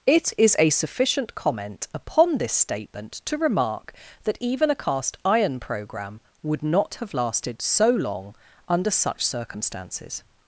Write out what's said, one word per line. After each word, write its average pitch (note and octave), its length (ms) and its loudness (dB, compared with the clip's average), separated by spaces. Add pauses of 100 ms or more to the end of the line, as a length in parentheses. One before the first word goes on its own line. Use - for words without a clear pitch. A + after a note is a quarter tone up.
It D#4+ 280 4
is A3 220 6
a D#3+ 140 6
sufficient - 640 -2
comment G#2 580 -4
upon E4 440 2
this C3 160 -2
statement - 720 -4
to D4+ 120 -4
remark C#3+ 560 0 (300)
that G#3+ 160 -2
even B3+ 300 0
a D4 60 0
cast - 500 -4
iron F#3+ 340 2
programme G#2+ 640 -8 (200)
would D3+ 220 -2
not D#3+ 380 0
have G#3 120 -8
lasted A#2+ 480 -2
so - 280 2
long G2+ 440 -2 (360)
under F#3 220 2
such - 340 -2
circumstances. - 1000 -8 (240)